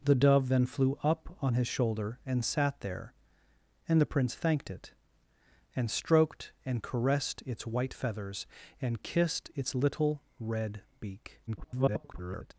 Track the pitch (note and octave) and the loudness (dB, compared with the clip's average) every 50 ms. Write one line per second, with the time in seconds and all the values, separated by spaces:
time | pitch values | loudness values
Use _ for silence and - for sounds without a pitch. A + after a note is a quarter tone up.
0 | - C#3+ C#3+ B2 C#3 C#3+ C#3 C#3 C3+ B2+ C3 B2+ B2+ B2+ - - C3+ C3 C3 - | 6 4 4 6 6 6 6 6 4 4 4 2 2 2 2 2 2 2 2 0
1 | - D3+ D#3 - _ - - - - C3 A#2 B2 B2 - - - B2 A2+ A2 A2 | 0 0 0 0 _ -16 -8 -2 -2 0 2 2 0 0 0 0 0 0 0 -2
2 | G#2 G#2+ A#2+ - - C3+ B2+ B2 A#2+ - - D3+ C#3+ C#3+ - _ - G2 F#2 F#2+ | -4 -4 -6 -8 -6 -2 -2 -2 -2 -2 0 0 0 0 -2 _ -8 -6 -6 -6
3 | - A2+ _ _ _ _ _ _ _ _ _ _ _ _ _ _ _ - D#3+ D#3+ | -10 -12 _ _ _ _ _ _ _ _ _ _ _ _ _ _ _ 2 4 4
4 | D3+ - - C#3+ B2+ B2+ - - - E3 D#3+ C#3+ - - F#2 - - - _ _ | 4 4 2 0 0 0 -2 -2 0 0 0 0 -2 -8 -12 -12 -14 -20 _ _
5 | _ _ _ _ _ _ _ _ _ _ _ _ _ _ _ C3 A#2+ A2+ - - | _ _ _ _ _ _ _ _ _ _ _ _ _ _ _ -4 -4 -2 -4 -6
6 | - - E3 D#3+ D#3+ D#3 - _ - - _ _ _ C3+ B2+ A#2 - - - A#2+ | 2 4 6 6 6 4 0 _ -18 -18 _ _ _ -4 -4 -4 -4 -4 -4 0
7 | A#2 C3 C#3 D3 - - - - - C3+ A#2 - - A#2+ A2+ B2+ B2+ C3 - - | 2 2 0 0 -2 -6 -8 -10 -8 -8 -8 -6 -6 -4 -2 -2 -4 -4 -6 -4
8 | - A#2+ G2 G#2+ G2+ G2 G2 - - - - - - - _ _ C3+ A#2+ A#2 - | -4 -4 -4 -4 -8 -8 -8 -10 -12 -14 -16 -20 -20 -20 _ _ -2 -2 -2 -2
9 | - - - E3+ F3 D#3+ - - _ - - C#3 C3+ - - B2+ C3+ C#3+ - - | -6 -2 0 0 0 0 -2 -8 _ -8 -8 -6 -6 -4 -2 0 0 0 2 2
10 | D#3 D3+ D3+ C#3+ _ _ _ _ A2+ A2 A2+ A2 A2 G#2+ G#2 G#2 - _ _ _ | 0 0 0 -2 _ _ _ _ -6 -4 -2 -2 -2 -4 -6 -10 -14 _ _ _
11 | - G2+ F#2+ G#2 _ - - _ _ - A2+ - - _ - B2+ C3 C3 G#2+ - | -8 -8 -8 -10 _ -20 -20 _ _ -8 -8 -8 -8 _ -2 0 0 0 0 -2
12 | - - - - F2+ F2+ F#2+ F2+ - _ - | -8 -10 -12 -10 -8 -8 -8 -10 -10 _ -18